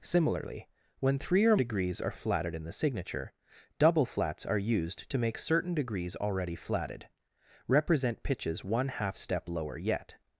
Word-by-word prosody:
Similarly, 175 Hz, -3 st, +1 dB, 0.3 s
when 135 Hz, +1 st, +2 dB
three 185 Hz, +8 st, +4 dB
or 225 Hz, -1 st, +8 dB
degrees 100 Hz, -, 0 dB
are -, -, -1 dB
flatted 85 Hz, 0 st, -2 dB
in 80 Hz, -1 st, -6 dB
the 85 Hz, -, -8 dB
signature, 120 Hz, -, -2 dB, 0.5 s
double 155 Hz, -1 st, +7 dB
flats 80 Hz, -9 st, -2 dB
are 105 Hz, -, +1 dB
used 100 Hz, -5 st, -1 dB
to 135 Hz, -, 0 dB
make 115 Hz, -1 st, 0 dB
certain 170 Hz, +2 st, +1 dB
degrees 105 Hz, -, -2 dB
already 95 Hz, -4 st, -2 dB
flatted, -, -, -4 dB, 0.6 s
represent 135 Hz, -3 st, +3 dB
pitches 90 Hz, -, -2 dB
one 120 Hz, +7 st, 0 dB
half 100 Hz, -6 st, -3 dB
step -, -, -3 dB
lower 80 Hz, -3 st, -4 dB
yet. -, -, -3 dB
115 Hz, 155 wpm, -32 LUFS, 90-145 Hz, 0.6 s, or